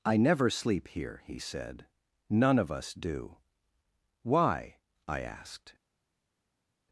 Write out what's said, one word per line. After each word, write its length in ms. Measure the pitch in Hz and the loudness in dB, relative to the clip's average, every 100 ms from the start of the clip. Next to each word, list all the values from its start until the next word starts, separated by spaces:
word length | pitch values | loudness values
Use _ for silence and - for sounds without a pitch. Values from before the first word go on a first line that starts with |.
"I 140 | 110 110 | 4 4
never 320 | 127 165 120 | 6 4 2
sleep 380 | - 120 101 - | 2 0 -2 -2
here," 340 | - 64 - | -8 -8 -10
he 120 | - 64 | -12 -12
said; 480 | - 71 60 62 - _ _ _ _ | -10 -10 -10 -12 -20 _ _ _ _
"none 300 | 107 131 131 | 4 6 4
of 140 | 80 | 2
us 240 | 69 - | -4 -8
do." 420 | - 87 71 53 - _ _ _ _ _ _ _ _ | -8 -4 -4 -8 -16 _ _ _ _ _ _ _ _
"Why?" 540 | 117 151 156 73 57 _ _ _ - | 0 2 2 0 -6 _ _ _ -6
I 120 | 69 | -6
asked. 480 | 60 53 - - - _ _ _ _ _ _ _ _ _ _ _ _ | -6 -10 -16 -18 -20 _ _ _ _ _ _ _ _ _ _ _ _